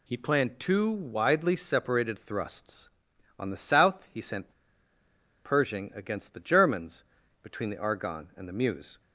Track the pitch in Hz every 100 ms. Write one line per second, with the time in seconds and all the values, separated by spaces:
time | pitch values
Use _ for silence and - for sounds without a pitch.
0 | _ 120 - 147 127 - - 196 214 214
1 | 143 110 117 156 170 180 - 135 - 120
2 | 113 101 - 101 82 - - - - _
3 | _ _ _ - 95 95 - 147 185 185
4 | - 113 - 101 - _ _ _ _ _
5 | _ _ _ _ - 143 135 101 101 107
6 | 98 101 - - - 180 180 98 82 -
7 | _ _ _ _ - - 110 104 107 104
8 | 95 80 76 - 92 98 127 82 - -
9 | _